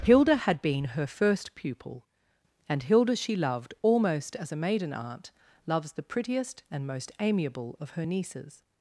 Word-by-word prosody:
Hilda 280 +7 +9
had 190 - 0
been 140 -3 -1
her 150 - 0
first 205 +6 +1
pupil, 125 -4 -10 0.6
and 150 -2 -1
Hilda 235 - +5
she 225 0 -1
loved 125 - -2
almost 205 -10 +3
as 165 -5 -8
a - - -5
maiden 175 0 -1
aunt 120 +2 -10 0.4
loves 160 -2 -1
the 155 - -9
prettiest 250 - -4
and 140 -2 -6
most 130 -1 -7
amiable 150 - -1
of 145 - -10
her 165 -2 -5
nieces. 160 -6 -6
160 Hz, 165 wpm, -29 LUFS, 140-215 Hz, 0.6 s, Hilda